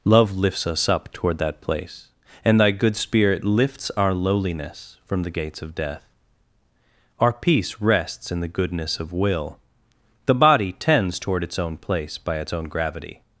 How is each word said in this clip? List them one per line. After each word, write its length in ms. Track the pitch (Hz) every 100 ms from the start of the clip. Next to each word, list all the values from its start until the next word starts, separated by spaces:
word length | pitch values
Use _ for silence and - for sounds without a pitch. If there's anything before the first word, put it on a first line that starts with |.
Love 320 | 101 113 107
lifts 300 | 95 95 -
us 240 | 87 80 -
up 220 | 87 -
toward 240 | - 90 80
that 240 | 78 -
place, 480 | - 78 82 - - _ _ -
and 160 | 117 110
thy 120 | 104
good 240 | 98 113
Spirit 480 | 104 - 113 101 92
lifts 480 | 101 104 139 - -
our 220 | - 98
lowliness 840 | 92 92 101 95 80 73 - - _
from 180 | _ 95
the 60 | 87
gates 320 | 85 78 -
of 140 | 80
death. 260 | 80 76 73 _ _ _ _ _ _ _ _ _ _ _ _
Our 120 | 120
peace 480 | - - 139 92 -
rests 520 | 107 101 82 - -
in 80 | 87
the 80 | 85
goodness 520 | 92 87 90 80 -
of 140 | 80
will. 460 | 87 101 85 76 - _ _ _ _ _ _
The 80 | -
body 380 | 127 151 139 98
tends 480 | - - 147 95 85
toward 240 | - 92
its 160 | 85 -
own 180 | 85 80
place 400 | - 90 78 -
by 200 | - 80
its 120 | 78
own 140 | 85
gravity. 560 | 80 82 80 78 - - _ _